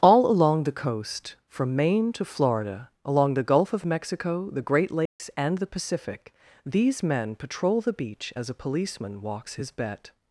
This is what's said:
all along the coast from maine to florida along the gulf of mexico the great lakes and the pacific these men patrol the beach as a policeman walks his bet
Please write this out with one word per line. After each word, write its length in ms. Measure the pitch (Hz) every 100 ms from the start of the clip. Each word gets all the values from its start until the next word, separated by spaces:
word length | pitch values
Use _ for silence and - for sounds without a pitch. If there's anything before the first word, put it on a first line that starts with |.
all 220 | 185 233
along 380 | 247 202 156 160
the 80 | 143
coast 640 | 143 139 113 107 - - - _
from 280 | - 127
maine 360 | 131 156 208 226
to 120 | -
florida 640 | 196 - 135 110 104 98 127 _
along 300 | - 143 139
the 80 | 135
gulf 280 | 120 139 190
of 140 | 214
mexico 640 | 175 165 - 175 175 175 190
the 120 | 139
great 300 | 117 143 185
lakes 380 | 160 160 _ - -
and 220 | 143 180
the 100 | 190
pacific 680 | 185 - 170 - 101 - _ _ _ 139
these 380 | 185 247 262
men 320 | 170 135 110 110
patrol 460 | - - 180 226
the 100 | 220
beach 420 | 208 120 104 -
as 120 | - 120
a 140 | 123
policeman 640 | 139 147 190 - 104 101
walks 320 | 107 104 -
his 160 | - 131
bet 400 | - 110 104 - _ _